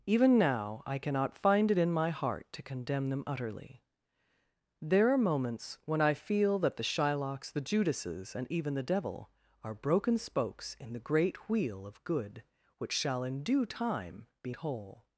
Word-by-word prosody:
Even 245 Hz, +4 st, +7 dB
now 115 Hz, -, +2 dB
I 135 Hz, 0 st, -3 dB
cannot 135 Hz, -1 st, -2 dB
find 205 Hz, +2 st, +5 dB
it 210 Hz, -, +3 dB
in 170 Hz, 0 st, +4 dB
my 160 Hz, 0 st, +2 dB
heart 165 Hz, -, -4 dB
to -, -, -9 dB
condemn 135 Hz, +1 st, -4 dB
them 135 Hz, +1 st, -3 dB
utterly. 130 Hz, 0 st, -7 dB, 1.0 s
There 190 Hz, +9 st, +5 dB
are 270 Hz, -, +5 dB
moments 135 Hz, -, 0 dB
when 155 Hz, 0 st, 0 dB
I 150 Hz, 0 st, +6 dB
feel 200 Hz, +6 st, +1 dB
that 180 Hz, -, +1 dB
the 115 Hz, -, -5 dB
Shylocks, 140 Hz, -1 st, -1 dB
the 150 Hz, -, -3 dB
Judases, 130 Hz, -, -1 dB
and 125 Hz, +2 st, -6 dB
even 165 Hz, -4 st, -2 dB
the 135 Hz, -, -1 dB
Devil, 185 Hz, +8 st, -3 dB, 0.3 s
are 110 Hz, 0 st, -7 dB
broken 180 Hz, -, +2 dB
spokes 230 Hz, -, -4 dB
in 115 Hz, -, -12 dB
the 120 Hz, -, -7 dB
great 155 Hz, -, 0 dB
wheel 120 Hz, -, -1 dB
of 100 Hz, +2 st, -16 dB
good 140 Hz, -12 st, -4 dB, 0.4 s
which -, -, -4 dB
shall 130 Hz, -4 st, 0 dB
in 130 Hz, +2 st, -5 dB
due 265 Hz, -, +3 dB
time 205 Hz, -, -5 dB, 0.2 s
be 125 Hz, -1 st, -7 dB
whole. 120 Hz, -11 st, -8 dB
145 Hz, 175 wpm, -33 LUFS, 125-190 Hz, 1.0 s, Even